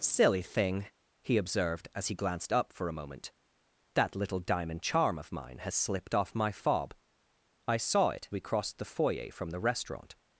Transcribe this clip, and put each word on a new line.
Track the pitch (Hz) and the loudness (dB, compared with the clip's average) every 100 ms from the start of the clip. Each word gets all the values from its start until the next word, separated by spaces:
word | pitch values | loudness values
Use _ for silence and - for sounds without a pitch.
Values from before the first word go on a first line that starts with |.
"Silly | - - 190 95 | 0 6 6 6
thing!" | - - 95 95 101 _ _ _ | 0 0 2 0 -4 _ _ _
he | - 117 | 2 2
observed | 90 104 87 85 - | 2 0 0 -2 -6
as | 104 - | -6 -4
he | |
glanced | 98 98 87 - | -2 -2 -2 0
up | 117 - | 0 0
for | - 87 | -4 -4
a | |
moment. | 80 73 67 - _ _ _ _ _ _ | -4 -8 -10 -14 _ _ _ _ _ _
"That | - 104 | 0 0
little | 98 98 95 | 0 -2 -2
diamond | 87 90 82 82 | 0 0 0 -4
charm | - 165 143 82 | 0 2 2 0
of | - | -6
mine | 80 64 62 | -8 -8 -8
has | 95 | -4
slipped | - - 95 - | -2 -2 -2 0
off | 110 95 | 0 0
my | 113 107 | 0 0
fob. | - 156 107 69 - _ _ _ _ _ _ - | 0 0 0 -2 -12 _ _ _ _ _ _ -2
I | 113 | 0
saw | - 202 135 | 2 4 4
it | 57 - | 0 -4
we | 101 | -6
crossed | - 110 - - | 0 -2 -2 -8
the | |
foyer | - - 147 73 58 | -8 0 2 2 -4
from | - 85 | -6 -4
the | 90 | 0
restaurant." | 110 120 - 65 - - _ | 0 0 -6 -8 -10 -20 _